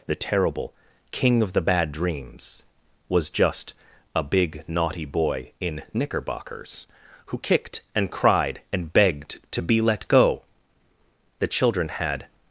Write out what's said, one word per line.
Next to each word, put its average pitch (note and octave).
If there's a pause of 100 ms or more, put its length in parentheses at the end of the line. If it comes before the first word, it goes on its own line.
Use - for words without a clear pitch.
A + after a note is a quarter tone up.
The D#2
terrible D#2 (380)
King B2
of F#2+
the F#2+
Bad E2+
Dreams C#2+ (420)
was F2
just - (400)
a D#2+
big E2
naughty E2
boy D2
in D#2 (100)
knickerbockers C2+ (400)
who B2
kicked - (140)
and G2+
cried D#2+ (120)
and F2
begged E2 (120)
to -
be A2+
let A2
go! G#2+ (960)
The F#2+
children G2
had D2 (240)